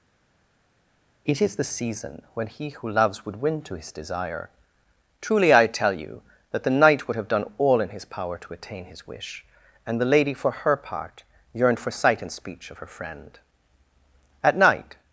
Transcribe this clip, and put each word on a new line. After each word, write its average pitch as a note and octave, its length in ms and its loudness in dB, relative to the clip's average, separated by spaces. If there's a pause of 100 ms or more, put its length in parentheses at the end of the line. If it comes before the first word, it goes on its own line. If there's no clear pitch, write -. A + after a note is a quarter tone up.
(1300)
It D3 140 2
is G3+ 160 2
the C#3 80 -2
season - 580 -6 (120)
when A2+ 120 -2
he D3 220 -10
who B2 200 -10
loves G#2+ 360 2
would G#2 180 -8
win D#3 200 0
to G2 120 -10
his D#2 160 -12
desire. E2+ 580 -8 (720)
Truly F#3+ 320 4
I A#2 140 8
tell G#2 260 0
you D#2 280 -10 (320)
that A#2 100 -2
the C3 160 2
knight D3+ 300 6
would A#2 80 -2
have G#2 100 -6
done G#2+ 200 0 (120)
all C3+ 220 4
in F#2 80 -2
his G2 160 -14
power F2 340 -8
to - 140 -16
attain F2+ 320 -12
his E2 240 -20
wish, - 360 -14 (400)
and A#2 160 -2
the B2+ 120 2
lady, C#3+ 200 4
for B2+ 200 -2
her D3 240 0
part, - 480 -12 (280)
yearned A#2+ 280 2
for A#2+ 100 -4
sight A#2 320 0
and F2+ 80 -10
speech - 400 -14
of - 80 -18
her D#2+ 100 -14
friend. D2+ 540 -14 (1040)
At D3+ 140 4
night E3+ 400 4 (140)